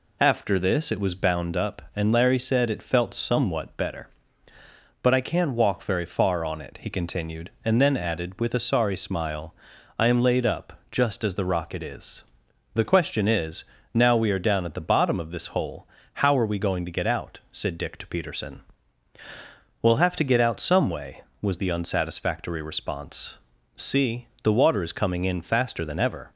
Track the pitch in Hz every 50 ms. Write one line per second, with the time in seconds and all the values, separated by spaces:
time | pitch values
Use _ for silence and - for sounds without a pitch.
0 | _ _ _ _ 143 143 123 - - - 101 92 90 92 110 151 156 - 107 90
1 | 101 95 90 95 - 92 90 87 87 85 85 90 98 104 - - - - _ 104
2 | 104 107 113 120 123 127 131 127 - - 135 123 123 113 104 92 - - - 123
3 | 117 98 - - - - 120 127 131 95 82 80 - - - - 92 85 - 69
4 | - - _ _ _ _ _ _ _ - - - - - - - _ _ _ _
5 | - 123 127 131 127 - 165 175 180 147 123 113 113 101 95 - - - 95 87
6 | 85 - - - 110 95 90 85 82 78 78 78 76 - - - - 101 - 95
7 | 85 85 - 90 80 80 80 80 82 - _ _ - 113 110 120 135 143 143 98
8 | 87 85 82 85 87 90 95 - 117 117 - 120 - - 139 123 113 104 98 -
9 | - - 95 85 80 78 78 76 80 82 _ _ - - - - - _ _ -
10 | 113 120 123 120 123 127 123 127 117 110 85 73 - - - - _ _ - -
11 | 123 110 - - - 101 90 - 95 90 90 82 82 - - 85 80 73 67 -
12 | - - - - - _ _ _ _ _ _ _ _ _ _ 117 107 - - 190
13 | 160 - - 113 101 104 113 95 80 80 82 - - _ - - _ _ - 117
14 | 120 123 120 113 113 107 98 95 90 107 101 95 87 85 78 92 82 - 107 127
15 | 175 185 131 92 82 80 85 82 - - - 90 80 73 69 - - _ _ _
16 | _ _ _ - - 143 147 131 117 104 107 98 101 98 95 90 87 87 85 90
17 | 87 107 120 107 73 - - - _ _ - - - 98 85 82 85 80 - -
18 | - - - 85 78 80 - - - 73 67 64 - - - _ _ _ _ _
19 | _ _ _ - - - - - - - - - _ _ _ _ - 117 113 123
20 | 170 180 - - 156 131 127 117 120 117 110 - - - 180 190 156 101 82 73
21 | 71 67 65 - - _ _ _ - 101 92 - 101 90 85 85 85 - - 87
22 | 80 78 - - - 92 80 - - 90 85 80 76 78 - - - - 76 71
23 | 73 71 - - - - - - _ _ _ _ _ _ _ - - - - 139
24 | 139 117 113 123 - _ _ - - 113 104 113 139 160 147 104 87 82 - -
25 | 110 92 90 87 90 95 90 87 76 - 113 117 127 123 - - 82 76 76 82
26 | 117 127 78 71 62 - _